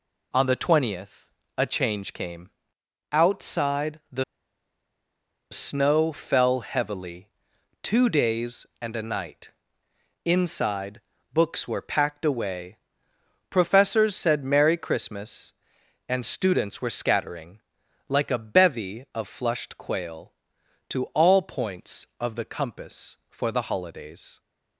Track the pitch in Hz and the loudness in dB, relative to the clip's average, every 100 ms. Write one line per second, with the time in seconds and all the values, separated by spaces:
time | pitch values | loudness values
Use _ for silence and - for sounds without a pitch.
0 | _ _ _ 127 131 127 - 156 123 90 | _ _ _ 0 2 0 4 2 2 -4
1 | 101 - _ _ _ - 135 - 127 104 | -10 -20 _ _ _ -4 -2 0 0 -2
2 | 98 - 90 85 92 _ _ _ _ _ | -6 -6 -8 -8 -16 _ _ _ _ _
3 | _ 151 170 202 - - 143 143 156 151 | _ 2 2 2 -2 0 -2 -2 -4 -8
4 | _ 123 131 _ _ _ _ _ _ _ | _ -6 -6 _ _ _ _ _ _ _
5 | _ _ _ _ _ - - 143 139 156 | _ _ _ _ _ 0 0 2 2 2
6 | 160 151 - 131 127 127 117 131 113 98 | 0 -4 0 2 4 2 -2 -4 -2 -6
7 | 90 87 _ _ _ _ _ _ - 233 | -8 -12 _ _ _ _ _ _ -2 2
8 | 247 160 120 113 120 - - _ 117 113 | 2 2 2 0 -4 -6 -8 _ -8 -6
9 | 110 104 85 - - _ _ _ _ _ | -4 -6 -6 -14 -20 _ _ _ _ _
10 | _ _ - 180 175 - 113 101 101 104 | _ _ 0 2 2 0 -2 -2 -6 -12
11 | _ _ _ 151 160 - - 107 - - | _ _ _ 0 2 0 -2 -4 -2 0
12 | 147 _ 156 123 101 90 90 - _ _ | 0 _ -2 0 -4 -4 -8 -18 _ _
13 | _ _ _ _ _ 185 170 196 196 220 | _ _ _ _ _ 0 4 4 6 4
14 | 214 - 170 151 135 143 151 170 - 127 | 2 2 2 0 2 4 4 2 -2 -2
15 | - 101 107 - - _ _ _ _ _ | -2 -4 -6 -6 -8 _ _ _ _ _
16 | - 127 117 - 185 147 104 - 123 - | -6 0 2 4 4 2 0 -4 0 2
17 | - 104 82 87 80 101 _ _ _ _ | 4 0 0 -12 -14 -20 _ _ _ _
18 | _ 139 139 123 110 180 185 117 95 107 | _ -2 0 -4 2 4 4 2 -8 -10
19 | 135 113 104 - 120 117 - - - 101 | -8 -8 -8 -2 -2 -2 -6 -10 -4 -4
20 | 87 82 92 _ _ _ _ _ _ 131 | -4 -10 -16 _ _ _ _ _ _ -4
21 | 127 - 175 196 180 - 110 90 - - | -2 4 6 6 2 -4 -4 -4 -2 -2
22 | - _ 120 113 110 - 135 98 80 - | -4 _ -4 -4 -8 -4 -6 -6 -10 -8
23 | - - _ - 117 117 - 98 87 80 | -8 -10 _ -4 -2 -2 -2 -4 -4 -10
24 | 76 82 - - _ _ _ | -12 -12 -14 -14 _ _ _